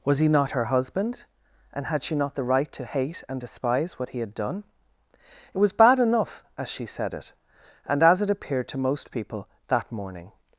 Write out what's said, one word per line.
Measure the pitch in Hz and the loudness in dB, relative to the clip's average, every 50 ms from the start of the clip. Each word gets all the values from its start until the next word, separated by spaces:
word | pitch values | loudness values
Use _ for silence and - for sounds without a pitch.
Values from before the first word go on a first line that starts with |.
| _ | _
Was | 143 143 135 | 2 2 4
he | 156 | 4
not | 156 151 147 139 131 | 4 4 4 2 2
her | - 135 113 | -2 -2 -2
husband, | 113 131 127 131 - _ 190 208 233 233 - - _ _ _ _ _ _ _ _ _ - | 2 2 0 0 0 _ -4 -4 -4 -4 -8 -14 _ _ _ _ _ _ _ _ _ -10
and | - 135 | -8 -6
had | - 160 143 - | -4 -4 -4 -2
she | - 160 | -2 0
not | 147 143 143 - | -2 -2 -2 -2
the | - 127 | -4 0
right | 123 127 131 151 - | 2 2 2 2 -2
to | - - 131 | -6 -8 -8
hate | - - 139 131 151 170 - - - | -4 -2 -2 -2 -2 -4 -10 -8 -8
and | 131 131 | -8 -6
despise | 123 - - - - 120 123 135 160 180 - - | -6 -6 -6 -4 0 0 0 0 0 -2 -4 -8
what | 127 - | -8 -6
he | - 123 | -4 -6
had | 117 104 104 | -6 -4 -4
done? | - 104 110 160 208 208 _ _ _ _ _ _ _ _ _ _ _ _ - - - - - _ | -4 -4 -4 -4 -6 -10 _ _ _ _ _ _ _ _ _ _ _ _ -20 -20 -20 -20 -10 _
It | 185 | 2
was | 202 202 | 2 2
bad | - - 220 240 262 254 | 6 6 6 6 8 6
enough, | 240 226 226 233 175 - - - _ _ _ - | 4 2 2 2 0 -2 -6 -20 _ _ _ -8
as | 139 - | -6 -6
she | - - 123 | -6 -6 -4
said | 107 - - 110 95 95 | -4 -2 -2 -2 -4 -4
it, | 76 - - _ _ _ _ _ _ - - - _ _ | -6 -10 -12 _ _ _ _ _ _ -20 -20 -20 _ _
and | - 143 143 | -2 2 6
as | 165 165 185 180 | 6 6 6 4
it | 208 190 | 2 -2
appeared | 202 - - - 143 131 120 - | -2 -4 -2 -4 -2 -2 -2 -4
to | - 139 | -4 -2
most | 131 131 143 143 - - | 0 0 -2 -2 -6 -6
people | - 117 107 _ - 104 92 _ _ _ _ _ | -6 -6 -6 _ -8 -10 -10 _ _ _ _ _
that | 135 117 - _ | 0 0 0 _
morning. | 117 107 98 95 92 87 87 98 _ _ _ _ _ | -8 -8 -8 -8 -10 -12 -14 -16 _ _ _ _ _